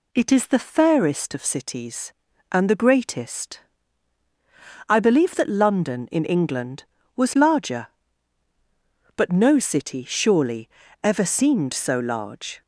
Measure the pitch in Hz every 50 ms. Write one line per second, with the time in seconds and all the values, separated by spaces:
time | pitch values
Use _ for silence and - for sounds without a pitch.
0 | _ _ _ 240 233 - 269 262 - - - 240 - - - - 311 330 320 277
1 | 190 147 143 - - - - 131 - - - 139 - - - 127 117 117 - -
2 | - - _ _ _ _ _ _ _ _ - 185 190 196 220 175 226 247 269 262
3 | 233 - - 131 120 - - - - _ - - _ _ _ _ _ _ _ _
4 | _ _ _ _ _ _ _ _ _ _ _ _ - - - - - - 208 226
5 | 196 233 233 294 349 359 - - 302 - 208 196 208 208 202 185 165 143 123 123
6 | 123 - - 165 160 - 175 175 175 147 139 127 120 123 135 - - _ _ _
7 | _ _ _ - 254 247 - 277 294 311 320 277 - - 127 120 113 - _ _
8 | _ _ _ _ _ _ _ _ _ _ _ _ _ _ _ _ _ _ _ _
9 | _ _ _ - 208 - 180 180 220 269 302 262 - - - 147 - - - 131
10 | 120 - - - - 220 202 160 139 120 117 113 113 _ _ _ _ - - _
11 | - 208 214 - 196 - - - 262 294 285 208 147 127 - - - - 131 123
12 | 123 120 117 113 104 101 120 _ - - - - _